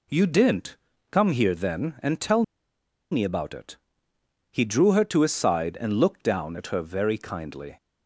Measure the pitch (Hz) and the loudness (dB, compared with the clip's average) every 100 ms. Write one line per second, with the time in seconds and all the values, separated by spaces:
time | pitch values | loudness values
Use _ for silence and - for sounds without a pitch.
0 | _ 147 190 156 247 98 - - _ _ | _ 0 2 4 4 2 -6 -20 _ _
1 | _ 190 208 123 101 85 92 82 151 151 | _ 2 2 2 2 2 -2 -2 -6 -4
2 | 143 160 - 220 220 _ _ _ _ _ | -4 -4 0 0 0 _ _ _ _ _
3 | _ 143 98 87 76 60 - - _ _ | _ -2 -2 -4 -6 -12 -18 -20 _ _
4 | _ _ _ _ _ - 113 110 202 98 | _ _ _ _ _ -4 0 4 4 4
5 | 107 165 156 - 104 85 82 85 110 104 | 2 2 2 2 0 2 -2 -4 -2 2
6 | 180 _ - 95 78 85 - 95 82 92 | 2 _ -2 -2 -4 -10 -6 -6 -4 -2
7 | 107 107 - 90 78 69 71 - _ _ | -2 -4 -8 -10 -10 -12 -14 -16 _ _